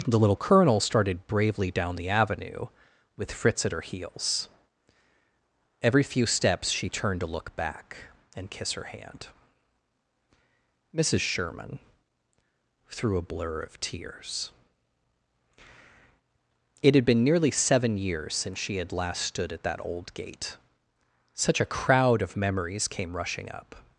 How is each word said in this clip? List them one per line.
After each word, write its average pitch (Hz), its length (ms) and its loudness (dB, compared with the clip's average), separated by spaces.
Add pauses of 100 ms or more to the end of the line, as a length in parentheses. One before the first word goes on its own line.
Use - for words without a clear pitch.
The 113 120 4
Little 104 160 6
Colonel 165 440 6
started 98 500 0
bravely 104 440 2
down 90 260 -2
the 87 120 -6
avenue, 95 580 0 (500)
with - 160 -8
Fritz - 320 0
at - 80 -2
her 82 80 -6
heels. - 640 -8 (1300)
Every 127 220 4
few 127 220 0
steps - 460 0
she - 180 -4
turned 95 300 -2
to 87 60 -2
look 82 300 -8
back - 420 -8 (380)
and 95 140 -12
kiss - 240 -8
her - 120 -10
hand. - 420 -16 (1700)
Missus 156 280 2
Sherman 60 580 -6 (1120)
through 101 260 -2
a 87 40 0
blur 82 380 -6
of - 200 -12
tears. - 720 -10 (2250)
It 139 140 8
had 135 100 8
been 117 180 6
nearly 156 280 4
seven 120 480 2
years 87 340 -4
since 95 240 -6
she 101 200 -4
had 90 140 -4
last 87 300 -2
stood 85 320 -4
at 80 80 -12
that - 220 -4
old 87 320 -8
gate. - 420 -12 (800)
Such - 260 0
a 117 60 2
crowd 127 560 4
of - 140 -6
memories 98 500 -2
came 87 300 -6
rushing - 340 -8
up! - 340 -16 (120)